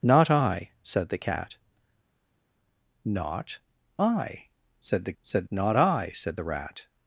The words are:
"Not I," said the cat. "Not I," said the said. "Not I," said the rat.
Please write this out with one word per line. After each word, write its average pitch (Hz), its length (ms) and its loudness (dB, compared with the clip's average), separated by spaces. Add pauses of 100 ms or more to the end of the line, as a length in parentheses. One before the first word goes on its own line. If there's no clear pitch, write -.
"Not 147 280 6
I," 123 400 0 (100)
said - 280 -2
the 92 100 -2
cat. - 380 -6 (1500)
"Not 87 540 -4 (400)
I," 208 480 -2 (320)
said 95 260 0
the 95 160 -6
said. - 300 0
"Not 101 260 0
I," 135 360 2
said - 260 -4
the 82 80 -8
rat. 73 420 -8 (200)